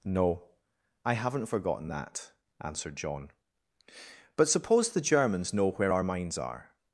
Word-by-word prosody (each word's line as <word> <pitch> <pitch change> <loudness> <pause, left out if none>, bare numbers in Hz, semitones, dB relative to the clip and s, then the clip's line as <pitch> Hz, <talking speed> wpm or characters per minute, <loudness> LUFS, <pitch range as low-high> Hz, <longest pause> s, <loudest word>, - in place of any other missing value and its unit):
"No, 90 -2 0 0.6
I 120 - +3
haven't 125 +1 -2
forgotten 95 -7 -2
that," 75 -4 -8 0.3
answered 75 -1 -7
John; 70 -1 -7 1.0
"but 155 - +6
suppose 230 +8 +5
the 195 -6 -1
Germans 130 - +3
know 100 -2 +3
where 95 -1 +1
our 95 0 +2
mines 90 -2 -3
are?" - - -8
95 Hz, 140 wpm, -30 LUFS, 85-125 Hz, 1.0 s, but